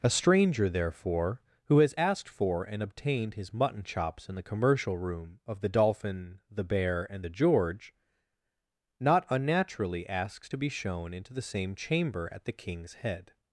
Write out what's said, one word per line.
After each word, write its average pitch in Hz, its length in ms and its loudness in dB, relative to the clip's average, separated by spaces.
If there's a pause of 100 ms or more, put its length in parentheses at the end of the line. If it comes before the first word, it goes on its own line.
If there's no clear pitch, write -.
A 123 60 4
stranger, 180 600 4
therefore, 85 720 0 (240)
who 147 140 6
has 151 160 4
asked 185 320 -2
for 90 340 0
and 104 200 -6
obtained 110 520 -4
his 98 180 -8
mutton 110 300 -2
chops - 460 -4
in 95 80 -8
the 92 60 -8
commercial 110 540 0
room 85 480 -6
of 101 160 -8
The 104 80 -2
Dolphin, 98 720 0 (100)
The 104 140 -4
Bear, 90 460 0
and 98 140 -10
The 85 80 -8
George, 101 640 0 (1040)
not 160 300 4
unnaturally 131 800 0
asks 95 420 -4
to 139 100 -6
be 143 100 -2
shown 87 460 -4
into 95 180 -12
the 131 100 -6
same 95 340 -4
chamber 123 560 -2
at 98 140 -14
the 117 60 -4
King's 85 420 -10
Head. 90 400 -6 (180)